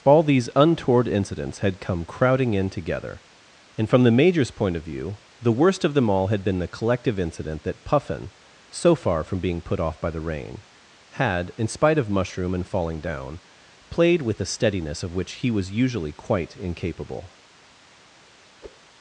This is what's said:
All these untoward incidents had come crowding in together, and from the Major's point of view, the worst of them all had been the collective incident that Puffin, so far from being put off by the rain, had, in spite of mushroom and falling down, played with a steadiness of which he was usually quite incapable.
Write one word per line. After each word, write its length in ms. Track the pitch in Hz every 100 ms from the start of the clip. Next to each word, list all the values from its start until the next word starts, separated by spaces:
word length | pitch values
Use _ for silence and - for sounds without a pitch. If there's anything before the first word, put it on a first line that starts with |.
All 180 | 135 151
these 260 | 151 135 120
untoward 520 | 135 156 165 - 123 117
incidents 520 | 101 98 80 69 -
had 200 | 98 92
come 260 | - 87
crowding 500 | 82 - 127 131 123
in 160 | 101 95
together, 500 | 98 85 67 60 - - _ _ _ _ -
and 100 | 107
from 140 | 127
the 100 | 123
Major's 380 | 117 170 170 120
point 260 | - 101
of 80 | 85
view, 360 | 80 67 76 107 _ -
the 120 | 117
worst 340 | 113 175 185
of 80 | 165
them 160 | 143 117
all 180 | 95 95
had 160 | 107
been 140 | 101 92
the 100 | 85
collective 520 | - 113 123 139 98
incident 420 | 85 - 73 78
that 220 | 95 -
Puffin, 460 | - 147 - 62 78 _ - - _
so 240 | - 170
far 280 | 160 107 80
from 160 | 80 95
being 220 | 90 85
put 180 | - 95
off 220 | 80 78
by 80 | 85
the 120 | 80
rain, 420 | 80 76 55 - - _ _ _ _
had, 400 | - 127 90 90
in 120 | - 113
spite 320 | - 156 156
of 100 | 107
mushroom 460 | 98 92 - 90
and 100 | 90
falling 340 | 90 98 82 80
down, 400 | 82 73 67 82 _ _ - _ -
played 320 | - 170 175
with 180 | 120 104
a 40 |
steadiness 580 | 92 - 113 95 78 76
of 100 | 92
which 200 | 87 87
he 180 | - 127
was 200 | 107 92
usually 400 | 104 127 117 78
quite 460 | - - 104 76 -
incapable. 800 | 95 85 90 - 73 62 90 _ _ _ _ _ _ _ _ _ _ _ _ _ - - _ _